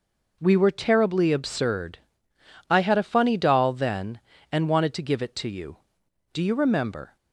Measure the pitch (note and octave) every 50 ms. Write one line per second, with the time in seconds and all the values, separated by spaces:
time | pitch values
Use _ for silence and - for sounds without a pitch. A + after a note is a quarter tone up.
0 | _ _ _ _ _ _ _ _ D#3 F3+ G3 F#3 F#3+ G3 F#3+ - - - A3+ A3+
1 | A3 G3+ F3+ F#3 F3 D#3+ D3+ C#3 C#3 - - - C3+ A#2+ G#2+ F#2+ F2 E2+ E2+ _
2 | _ _ _ _ _ _ _ _ _ - - - _ _ E3+ F#3 F3+ G3+ G#3+ G#3
3 | G3 - - A#3 A#3 B3 A#3 F#3 E3 D3+ C3+ C3 B2+ C3 B2+ B2+ C3+ B2 G#2 F#2+
4 | F#2+ G#2+ A#2 A#2 _ _ _ _ _ _ - D#3 D#3+ D#3 D#3+ D#3+ D#3+ D#3 - -
5 | D3 C3+ C#3+ A#2 B2 A#2+ _ - - A#2 G2 F#2 E2+ C#2+ D#2 _ _ _ _ _
6 | _ _ _ _ _ _ _ D#3+ F3 F#3+ A3+ B3+ D4 C4+ A3 D#3 B2 A2 G2 D2+
7 | C2 - _ _ _ _